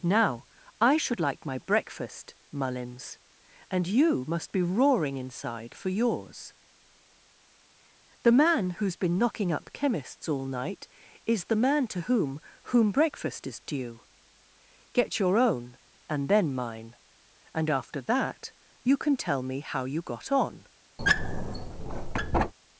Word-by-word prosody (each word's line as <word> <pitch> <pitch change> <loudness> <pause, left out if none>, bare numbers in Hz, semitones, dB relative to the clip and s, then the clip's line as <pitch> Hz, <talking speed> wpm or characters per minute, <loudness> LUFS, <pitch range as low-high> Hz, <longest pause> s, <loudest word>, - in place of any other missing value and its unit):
Now 180 - +3 0.3
I 250 +7 +7
should 245 -9 -1
like 145 -3 -1
my 135 -3 -4
breakfast, - - -2 0.2
Mullins, 125 -3 -6 0.5
and 180 -2 0
you 230 - +4
must 170 +1 -3
be 185 - +1
roaring 185 - +3
inside 120 -3 -8
for 190 - -4
yours. 225 +6 -2 1.7
The 235 - +8
man 235 - +4
who's 195 -4 0
been 175 -1 0
knocking 210 -4 +1
up 155 - -4
chemists 235 - -3
all 140 -4 -1
night 135 +9 -5 0.4
is 225 -5 +1
the 225 - +1
man 265 +4 +3
to 185 -5 -4
whom 165 - 0 0.2
whom 230 -4 +4
breakfast 305 +6 0
is - - -8
due; 120 -6 -6 0.9
get 245 - +2
your 190 0 +3
own 125 - +2 0.3
and 145 -2 -2
then 185 -10 +4
mine, 115 -2 -7 0.6
and 160 -1 0
after 140 0 -1
that 250 - -1 0.3
you 270 +3 +4
can 290 +1 +2
tell 140 - -1
me 130 +1 -4
how 135 -3 -4
you 145 +5 -3
got 170 - -8
on." 275 - +1
175 Hz, 130 wpm, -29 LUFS, -, 1.7 s, The